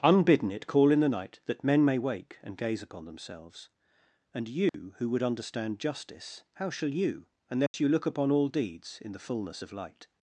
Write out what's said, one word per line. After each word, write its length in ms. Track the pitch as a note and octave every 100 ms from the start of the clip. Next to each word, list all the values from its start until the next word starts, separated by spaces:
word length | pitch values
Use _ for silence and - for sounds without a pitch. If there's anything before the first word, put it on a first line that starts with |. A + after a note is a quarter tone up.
Unbidden 480 | D3 F#3+ F3 C#3+ G#2
it 140 | G2+
call 260 | - C#3+ C#3+
in 80 | D3+
the 100 | D3+
night, 300 | G#2+ F#2+ -
that 180 | - -
men 220 | C3+ D3
may 140 | C#3+ C3
wake 400 | C3 G2+ - -
and 160 | - G2
gaze 240 | A#2 A2
upon 240 | G#2 F#2
themselves. 640 | D#2+ D#2+ - E2+ E2 - - _ _ _ _ _ _
And 160 | A#2+ A2+
you 460 | C#3 G3 - F#2 -
who 120 | A#2+
would 120 | A#2+
understand 580 | B2 A2+ - B2 A2 G#2+
justice, 640 | D3+ C#3+ - - - - _
how 160 | - F#3+
shall 200 | C3 D3+
you 360 | D3 F#3+ D#2 - _ _
unless 300 | B2+ C#3 -
you 80 | C#3+
look 180 | D#3+
upon 260 | D#3+ C#3+ C#3
all 160 | C#3+ C#3+
deeds 520 | D3+ G#2 E2 - -
in 80 | G#2+
the 80 | G2
fullness 420 | - A#2+ F#2+ D#2+
of 120 | -
light? 360 | G2+ E2+ _ - _